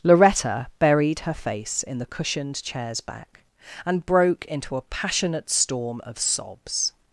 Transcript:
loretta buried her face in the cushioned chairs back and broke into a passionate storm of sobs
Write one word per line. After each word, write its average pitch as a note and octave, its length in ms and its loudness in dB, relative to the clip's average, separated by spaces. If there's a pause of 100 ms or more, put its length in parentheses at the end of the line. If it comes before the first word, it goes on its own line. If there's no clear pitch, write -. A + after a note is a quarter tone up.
loretta E3+ 640 6 (120)
buried D3+ 400 4
her D#3+ 140 -6
face G#2+ 500 -6
in C3 160 -8
the A#2+ 60 -4
cushioned C#3 580 -6
chairs A#2 380 -8
back - 400 -16 (440)
and F3+ 200 0
broke F3+ 400 4
into C#3 300 -8
a C3 60 -4
passionate - 680 -4
storm A#2+ 540 -2
of A#2 160 -14
sobs - 760 -6 (200)